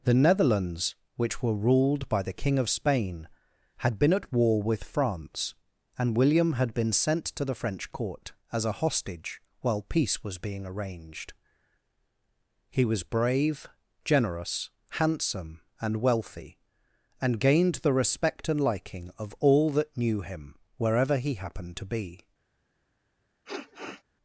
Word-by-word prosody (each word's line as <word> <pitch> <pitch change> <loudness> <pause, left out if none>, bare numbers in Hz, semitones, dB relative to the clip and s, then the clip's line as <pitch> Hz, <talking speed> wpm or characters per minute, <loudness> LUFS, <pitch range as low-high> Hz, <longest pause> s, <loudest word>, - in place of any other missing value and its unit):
The 125 -2 +4
Netherlands 110 - +4 0.2
which 120 +2 -2
were 115 -2 +2
ruled 130 +6 +3
by 100 - +1
the 95 - -6
King 140 +8 0
of 125 -5 +1
Spain, 95 - 0 0.5
had 120 -4 0
been 150 +4 +5
at 200 - -1
war 115 -4 +3
with 110 -2 -1
France 105 - -3 0.4
and 120 -3 0
William 160 +6 +5
had 125 -2 0
been 115 -1 0
sent 155 - +3
to 145 - -3
the 135 -1 -2
French 105 -4 -5
court - - -7 0.2
as 115 -1 0
a 110 - -2
hostage 100 - -2 0.2
while 110 -4 -1
peace 120 -1 0
was 95 -4 -7
being 100 0 -7
arranged. 90 -5 -9 1.4
He 130 - +2
was 110 -5 0
brave, 130 - 0 0.4
generous, 110 - 0 0.2
handsome 95 - -1 0.2
and 110 -1 -2
wealthy, 120 -5 -1 0.6
and 125 -4 0
gained 165 +7 +5
the 145 -4 +2
respect 160 +6 +1
and 150 -2 +1
liking 95 -7 -3
of 105 -1 -9
all 145 +2 +6
that 150 0 -1
knew 115 -4 0
him, 80 -6 -11 0.2
wherever 125 +5 +2
he 135 +1 -2
happened 90 -2 -10
to - - -9
be. 95 -4 -7
115 Hz, 140 wpm, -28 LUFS, 95-140 Hz, 1.4 s, all